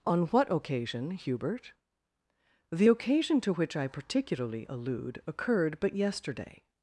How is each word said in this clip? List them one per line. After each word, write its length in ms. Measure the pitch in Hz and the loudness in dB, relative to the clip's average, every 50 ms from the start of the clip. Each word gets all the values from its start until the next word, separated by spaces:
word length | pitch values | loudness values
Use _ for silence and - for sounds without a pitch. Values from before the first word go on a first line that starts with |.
| _ | _
On 180 | 180 170 175 170 | 4 4 4 4
what 260 | 156 - 247 277 - | 4 4 2 4 4
occasion, 600 | 185 151 - - 139 123 120 117 - 117 127 160 | 0 -2 0 -2 -4 -2 -2 -4 -4 -6 -6 -6
Hubert?"" 600 | 190 185 - 143 127 113 123 151 220 247 - - - _ _ _ _ _ _ _ _ _ _ _ _ _ _ _ _ _ _ _ | -8 -6 -4 -4 -2 -2 -2 -4 -4 -4 -8 -16 -20 _ _ _ _ _ _ _ _ _ _ _ _ _ _ _ _ _ _ _
The 180 | 165 165 208 226 | 2 6 8 6
occasion 540 | 233 226 - 226 277 311 302 - 320 254 | 6 6 2 2 2 2 4 4 2 2
to 100 | - 208 | 2 2
which 240 | 175 156 165 151 - | 2 0 0 -2 0
I 100 | 156 135 | -4 -4
particularly 800 | 135 - 147 - - - 269 269 - - 127 123 113 110 113 110 - | -4 -6 -8 -10 -2 -2 -2 0 0 -4 -2 -2 -4 -4 -8 -8 -8
allude 520 | 135 123 120 131 127 110 123 123 120 - _ | -8 -6 -4 -4 -4 -4 -6 -8 -10 -10 _
occurred 540 | - 151 - - 247 240 196 160 156 156 - | -10 -8 -6 -2 0 2 2 2 0 -2 -2
but 120 | - 196 | -2 -2
yesterday. 720 | 196 196 202 202 196 - - - 127 - 95 - - - _ _ _ _ | 0 0 -2 -2 -2 -4 -8 -8 -8 -8 -10 -12 -14 -20 _ _ _ _